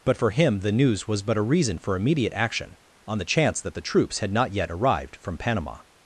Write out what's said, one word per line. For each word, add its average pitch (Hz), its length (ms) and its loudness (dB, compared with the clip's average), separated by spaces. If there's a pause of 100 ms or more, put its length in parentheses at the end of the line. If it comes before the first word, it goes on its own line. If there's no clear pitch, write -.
But 131 140 2
for 113 140 2
him 110 300 2
the 104 100 0
news 117 360 2
was 104 160 -2
but 110 140 0
a 107 40 0
reason 127 360 0
for - 180 -2
immediate 113 380 0
action, - 440 -4 (300)
on 110 100 -4
the 92 80 -4
chance - 360 2
that 95 120 -6
the - 80 -8
troops - 380 0
had 101 120 -2
not 113 200 0
yet 92 200 -2
arrived 87 460 0
from 92 200 -8
Panama. 87 420 -4 (260)